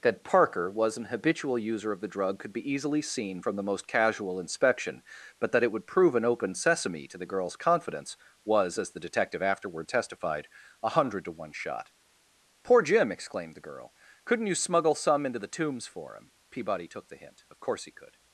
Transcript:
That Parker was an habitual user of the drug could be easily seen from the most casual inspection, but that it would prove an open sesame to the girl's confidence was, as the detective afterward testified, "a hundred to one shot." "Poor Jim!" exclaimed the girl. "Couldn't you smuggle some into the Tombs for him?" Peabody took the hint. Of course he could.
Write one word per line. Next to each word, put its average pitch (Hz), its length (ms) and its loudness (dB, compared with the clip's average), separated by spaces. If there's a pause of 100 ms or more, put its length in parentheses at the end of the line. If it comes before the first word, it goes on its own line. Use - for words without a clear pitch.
That 110 220 0
Parker 95 480 4
was 110 260 0
an 117 80 -8
habitual 123 540 0
user 107 320 -4
of 92 100 -6
the 107 60 -6
drug 98 320 -2
could 107 140 -12
be 120 180 -6
easily 143 300 0
seen 98 420 -6
from 101 140 -2
the 101 60 -4
most 101 240 -4
casual 107 540 2
inspection, - 640 0 (380)
but 113 120 0
that 120 120 4
it 113 80 2
would 107 140 -6
prove 175 300 6
an 113 80 2
open 113 300 0
sesame 87 540 0
to 92 100 -16
the 90 80 -8
girl's 90 320 -4
confidence 160 580 0 (280)
was, 101 340 2
as 98 140 -4
the 87 80 -12
detective 87 420 -2
afterward 90 480 -2
testified, 80 580 -4 (340)
"a 110 80 -2
hundred 107 360 0
to 87 60 -8
one 78 200 -12
shot." - 400 -8 (720)
"Poor 247 160 8
Jim!" 165 320 4
exclaimed 82 420 -8
the 78 60 -18
girl. 65 320 -14 (320)
"Couldn't 226 220 0
you 190 80 0
smuggle 160 400 4
some 147 320 2
into 123 120 -4
the 101 100 -8
Tombs 143 380 -4
for 65 300 -14
him?" 55 160 -20 (180)
Peabody 98 380 -6
took - 200 -14
the - 100 -18
hint. - 320 -20
Of - 100 -20
course - 240 -4
he - 80 -18
could. - 240 -20 (180)